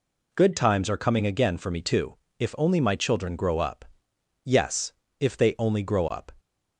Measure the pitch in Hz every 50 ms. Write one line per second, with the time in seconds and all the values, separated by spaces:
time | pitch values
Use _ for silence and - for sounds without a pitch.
0 | _ _ _ _ _ _ _ - 185 196 - - 127 113 101 98 92 104 104 -
1 | - 123 117 113 104 104 95 92 - 95 87 85 - 95 87 82 - - 131 101
2 | 73 65 - _ _ _ _ _ 117 - - - 151 175 185 170 135 104 98 90
3 | - - 117 92 92 87 87 - 98 90 82 80 82 69 - _ - - - _
4 | _ _ _ _ _ _ _ _ _ 127 127 120 76 - - - - - _ _
5 | _ _ _ _ 147 127 - - 123 110 - - 117 110 107 104 98 98 107 95
6 | 85 78 - - - - - - _ _ _ _ _ _ _